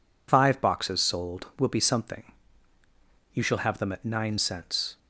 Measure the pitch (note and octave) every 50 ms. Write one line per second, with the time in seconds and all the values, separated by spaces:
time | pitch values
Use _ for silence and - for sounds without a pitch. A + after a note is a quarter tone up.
0 | _ _ _ _ _ - - C3 C3+ C#3 C3 - - G2+ F2+ - - - F#2+ F2+
1 | - - - F2 F2 F2 F2 F#2+ - - _ - C3 A#2 - A2+ - - C3 A#2
2 | A2 - - - - - - _ _ _ _ - _ _ _ _ _ _ _ _
3 | _ _ _ _ _ _ _ B2 A2+ - A#2+ G2+ - A2+ G#2 - G#2+ G2 F#2 -
4 | - A2 A2 A2+ A2 G#2+ G#2+ G2+ - - F#2+ F2 E2 _ - - - - - _
5 | _